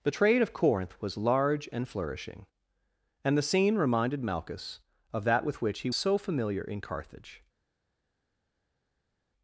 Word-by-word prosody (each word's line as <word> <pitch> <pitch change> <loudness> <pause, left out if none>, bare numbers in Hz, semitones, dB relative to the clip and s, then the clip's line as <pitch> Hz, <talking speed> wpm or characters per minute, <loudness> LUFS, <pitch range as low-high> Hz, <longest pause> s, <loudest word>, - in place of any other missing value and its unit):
The 145 - +2
trade 210 - +5
of 230 - +2
Corinth 95 -1 +1
was 100 -2 -5
large 135 +7 +2
and 120 +1 -4
flourishing, - - -7 0.8
and 140 +1 +3
the 145 - +3
scene 190 +8 +4
reminded 130 - +1
Malchus 95 -8 -6 0.3
of 110 -2 -5
that 115 +3 +3
with 150 - -4
which 105 -3 -2
he 125 - -2
so 195 +11 +2
familiar 120 - -2
in 105 -2 -8
Carthage. - - -11
130 Hz, 140 wpm, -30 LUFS, 110-150 Hz, 0.8 s, trade